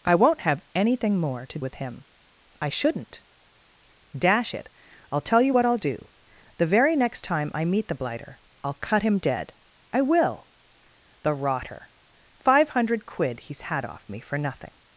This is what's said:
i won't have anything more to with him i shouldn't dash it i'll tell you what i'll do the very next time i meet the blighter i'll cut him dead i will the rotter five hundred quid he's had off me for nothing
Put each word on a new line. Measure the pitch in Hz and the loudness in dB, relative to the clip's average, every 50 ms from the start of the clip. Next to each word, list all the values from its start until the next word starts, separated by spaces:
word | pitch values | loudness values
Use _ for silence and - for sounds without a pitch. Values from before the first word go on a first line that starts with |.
| _ | _
i | 175 175 | 4 4
won't | 175 220 294 330 - | 6 6 4 4 2
have | - 165 147 147 - - - | 0 0 0 0 -4 -4 0
anything | 185 202 226 254 247 - 208 202 185 | 2 2 2 2 2 0 0 2 2
more | 165 143 127 120 127 | 0 0 -2 -4 -8
to | - - 156 | -10 -8 -6
with | 139 131 - | -6 -6 -6
him | - 135 127 131 131 - - - _ _ _ _ _ _ _ _ _ | -8 -10 -10 -10 -12 -18 -20 -20 _ _ _ _ _ _ _ _ _
i | 151 147 | -4 -2
shouldn't | - - - 208 208 180 113 _ - - - - - _ _ _ _ _ _ _ _ _ _ - - - _ _ - | 0 2 0 0 0 0 -10 _ -16 -18 -18 -20 -20 _ _ _ _ _ _ _ _ _ _ -20 -20 -20 _ _ -6
dash | 131 180 180 202 233 226 - | 0 2 2 2 2 -2 -6
it | - - - - _ - - - - - - - | -8 -10 -12 -14 _ -20 -20 -20 -20 -20 -12 -6
i'll | 139 147 | -6 -4
tell | - - 226 233 254 | -2 2 4 4 4
you | 269 | 4
what | 262 247 240 | 4 2 2
i'll | 240 240 | 2 0
do | 226 - 147 117 - - - _ _ - - - - - - - | 0 -2 -4 -4 -4 -10 -18 _ _ -20 -20 -20 -20 -20 -20 -2
the | - 170 | -2 0
very | 160 185 220 262 311 330 | 2 4 4 4 4 2
next | 285 247 226 - - - | 2 0 0 -2 -6 -4
time | - 185 156 147 147 - | -2 -2 -2 -2 -4 -4
i | 156 160 | -2 -2
meet | 170 185 214 220 - | 0 0 -2 -2 -4
the | 156 127 | -6 -6
blighter | 131 120 117 113 - - 127 - - - - _ - | -4 -6 -6 -8 -10 -14 -18 -20 -20 -20 -18 _ -8
i'll | 139 139 | -8 -6
cut | _ - - 214 208 196 | _ -2 0 0 2 2
him | 220 208 190 | 2 0 2
dead | - 147 127 95 78 - - - _ _ _ - - _ | 2 0 0 0 -6 -10 -14 -20 _ _ _ -20 -14 _
i | - 254 | 0 0
will | 277 262 330 349 294 139 107 - - - _ _ _ _ _ _ _ - _ _ _ - - _ - | 2 4 4 4 4 2 -2 -6 -14 -20 _ _ _ _ _ _ _ -20 _ _ _ -20 -20 _ -2
the | 156 147 | -2 -2
rotter | 139 139 139 131 127 - - - - - - _ _ _ _ _ - - - _ _ | 0 0 -2 -2 -2 -4 -10 -14 -16 -18 -20 _ _ _ _ _ -20 -20 -20 _ _
five | - 269 262 285 311 294 | 2 4 6 6 4 4
hundred | - 254 233 214 233 214 - | 2 -2 0 0 -2 -4 -4
quid | - - - 160 131 120 127 | -10 -4 -2 -2 -2 -2 -8
he's | - - 147 - - | -12 -12 -12 -10 -6
had | - 165 143 127 | -4 -4 -4 -4
off | - 76 - - | -6 -12 -16 -12
me | - 98 107 | -12 -12 -12
for | - - 143 | -8 -6 -4
nothing | 147 147 139 - - - - - - _ - _ | -4 -4 -4 -6 -8 -16 -18 -18 -20 _ -20 _